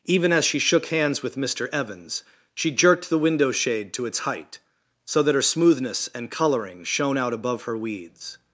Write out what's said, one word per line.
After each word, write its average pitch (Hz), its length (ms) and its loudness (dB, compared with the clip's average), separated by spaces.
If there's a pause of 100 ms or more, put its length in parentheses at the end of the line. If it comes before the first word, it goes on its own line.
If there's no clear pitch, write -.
Even 175 280 4
as 160 120 4
she - 140 0
shook 165 280 2
hands 151 340 0
with 123 160 -6
Mister 131 340 -4
Evans, 101 520 -6 (320)
she 160 160 -2
jerked 175 400 4
the 165 80 2
window 151 320 2
shade 107 420 -2
to 123 140 -6
its - 120 -6
height, 110 380 -8 (480)
so - 160 2
that 147 140 4
her 135 80 4
smoothness 139 720 2
and 120 160 -8
coloring 107 540 -2
shone 139 340 -2
out 123 160 0
above 113 300 -4
her 117 120 -4
weeds. 104 640 -10 (160)